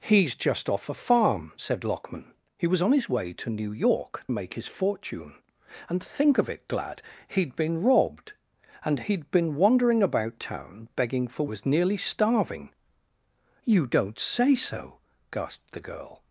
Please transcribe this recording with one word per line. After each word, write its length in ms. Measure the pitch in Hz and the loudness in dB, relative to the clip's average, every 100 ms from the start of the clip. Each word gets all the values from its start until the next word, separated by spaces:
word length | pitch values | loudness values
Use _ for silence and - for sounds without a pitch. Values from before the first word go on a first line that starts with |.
"He's 300 | - 208 156 | 4 4 4
just 340 | - 147 117 - | 0 -2 -2 -2
off 220 | 101 - | -4 -4
a 60 | |
farm," 580 | 135 - 240 190 98 78 - | -10 2 4 4 0 -4 -14
said 260 | - 107 | -6 -2
Lockman. 500 | 110 90 - 85 - _ _ _ | -2 -4 -6 -12 -12 _ _ _
"He 80 | |
was 160 | 170 170 | 0 2
on 100 | 185 | 4
his 160 | 277 - | 2 2
way 260 | 120 90 | -2 -2
to 180 | 90 120 | -6 -6
New 200 | 107 107 | -4 -4
York 540 | 107 226 76 - - - | 0 0 0 -4 -12 -6
make 220 | 113 92 | -4 -4
his 160 | - - | -10 -10
fortune. 720 | - 185 196 - 92 78 - _ _ _ - - | -2 -2 -2 -8 -10 -10 -18 _ _ _ -20 -6
And 120 | 180 | -6
think 380 | - - 302 262 | -6 2 4 4
of 100 | 135 | 0
it, 160 | 85 - | -6 -4
Glad, 340 | 107 69 - - - - | -4 -4 -10 -16 -20 -4
he'd 300 | - 160 - | -2 -2 -2
been 260 | 160 165 | -2 2
robbed, 500 | 214 247 92 76 - - _ _ _ - | 4 4 2 -4 -20 -20 _ _ _ -8
and 160 | 156 147 | -2 -2
he'd 320 | - 190 143 | 0 -2 2
been 240 | 180 165 143 | 0 2 2
wandering 440 | 196 247 240 233 | 4 6 4 4
about 400 | 185 120 110 - | 2 2 -2 -6
town 500 | - 80 69 98 113 | -10 -10 -12 -18 -8
begging 320 | - 120 127 123 | -2 0 0 -2
for 200 | - | -4
was 220 | 147 107 139 | -6 -2 0
nearly 320 | 151 180 202 | 2 2 -2
starving." 760 | - - 214 233 - 80 71 _ _ _ _ _ _ _ _ _ | -4 0 2 2 0 -6 -12 _ _ _ _ _ _ _ _ _
"You 240 | - 202 131 | 2 2 4
don't 320 | 147 101 107 | 2 0 -4
say 340 | - - 262 | -6 0 2
so!" 460 | 254 - - 69 - _ _ _ | 2 -2 -8 -12 -20 _ _ _
gasped 400 | 107 85 - _ | -8 -8 -12 _
the 80 | - | -14
girl. 400 | 82 85 67 - _ | -12 -14 -14 -18 _